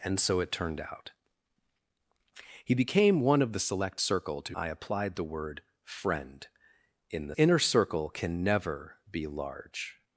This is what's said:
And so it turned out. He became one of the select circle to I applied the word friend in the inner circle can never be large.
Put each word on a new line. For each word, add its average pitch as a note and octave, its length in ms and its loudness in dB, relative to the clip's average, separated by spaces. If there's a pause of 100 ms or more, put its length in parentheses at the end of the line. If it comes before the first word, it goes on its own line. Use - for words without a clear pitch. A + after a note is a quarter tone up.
And F#2+ 160 -2
so F#2 200 2
it F2 120 -4
turned D#2+ 300 -4
out. - 300 -12 (1500)
He - 80 2
became F3+ 480 4
one C#3 200 6
of A#2 120 0
the G2 60 -2
select F#2+ 420 -2
circle D#2+ 420 -2
to - 140 -12
I E2 120 -6
applied G2 480 -4
the F2+ 80 -4
word D#2 380 -8 (220)
friend C#2 640 -4 (640)
in D2+ 180 -4
the D2 80 -6
inner D#3 220 6
circle F2 520 2
can F2 340 -2
never F2+ 540 -2 (120)
be E2 160 -4
large. - 760 -10 (160)